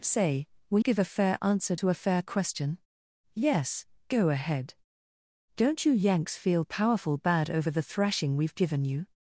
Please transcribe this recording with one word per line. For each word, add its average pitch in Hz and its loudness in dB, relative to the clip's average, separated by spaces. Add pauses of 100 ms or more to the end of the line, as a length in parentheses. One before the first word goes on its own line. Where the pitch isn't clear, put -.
Say, 147 -2 (240)
will 208 4
give 220 2
a 196 2
fair 190 0
answer 196 0
to 185 0
a 180 2
fair 180 0
question?" 170 -4 (560)
"Yes, 214 -2 (240)
go 208 2
ahead." 139 -2 (840)
"Don't 294 0
you 302 4
Yanks 190 2
feel 175 0
powerful 202 0
bad 160 0
over 160 0
the 156 -2
thrashing 165 -2
we've 156 -2
given 151 0
you?" 139 -4 (200)